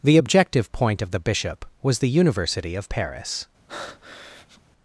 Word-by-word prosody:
The 150 +3 +7
objective 160 - +4
point 110 -5 -1
of 90 - -6
the 105 - -2
Bishop - - -3 0.2
was 130 -4 +1
the 135 - +1
University 95 - +1
of 100 +1 -8
Paris. - - -6
120 Hz, 135 wpm, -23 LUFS, 95-150 Hz, 0.2 s, The